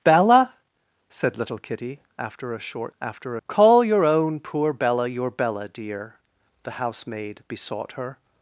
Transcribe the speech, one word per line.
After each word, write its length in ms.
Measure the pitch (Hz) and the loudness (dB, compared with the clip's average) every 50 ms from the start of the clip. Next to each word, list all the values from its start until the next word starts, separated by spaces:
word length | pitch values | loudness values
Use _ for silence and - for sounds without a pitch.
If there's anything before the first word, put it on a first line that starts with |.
| _ | _
"Bella," 500 | 170 160 170 190 220 240 254 262 254 _ _ _ _ _ _ _ _ _ _ _ _ | 6 6 6 6 6 6 6 4 2 _ _ _ _ _ _ _ _ _ _ _ _
said 280 | - - - 127 101 | -8 -2 -2 -2 -2
little 200 | 110 117 - 113 | -4 -8 -8 -8
Kitty, 440 | 104 - - 117 - 123 123 135 147 _ _ _ | -12 -8 -10 -10 -8 -8 -12 -12 -14 _ _ _
after 360 | - 120 110 - - 135 123 117 | -10 -10 -10 -10 -12 -10 -10 -10
a 60 | 107 | -10
short 360 | - - - 120 117 - _ _ | -10 -12 -10 -10 -10 -10 _ _
after. 360 | 127 117 107 - - 127 120 113 _ | -12 -12 -10 -10 -12 -10 -10 -10 _
"Call 380 | - - - 208 220 240 240 240 | -4 4 6 8 8 8 6 6
your 200 | 220 214 202 170 | 4 2 4 4
own 340 | 151 156 160 160 160 156 151 | 4 4 2 2 0 -4 -6
poor 340 | - - - 151 151 151 | -10 -6 -4 -2 0 -2
Bella, 360 | 143 120 135 120 120 123 123 123 | 0 0 0 0 0 0 -2 -4
your 220 | 123 123 127 127 | -4 -4 -6 -6
Bella, 380 | 120 - 127 117 107 101 104 101 | -4 -2 -2 -2 -2 -6 -10 -10
dear," 460 | _ - 110 104 104 101 104 113 _ _ _ _ _ _ _ _ _ _ | _ -12 -10 -10 -10 -10 -12 -14 _ _ _ _ _ _ _ _ _ _
the 100 | _ 120 | _ -14
housemaid 720 | 110 127 127 120 113 - - 120 113 110 107 104 104 - _ _ | -8 -6 -6 -6 -6 -8 -12 -12 -10 -10 -10 -10 -12 -16 _ _
besought 440 | 113 - - - 110 104 - - | -12 -10 -8 -8 -8 -8 -8 -10
her. 260 | - - 123 127 139 _ _ _ _ _ | -10 -10 -10 -10 -12 _ _ _ _ _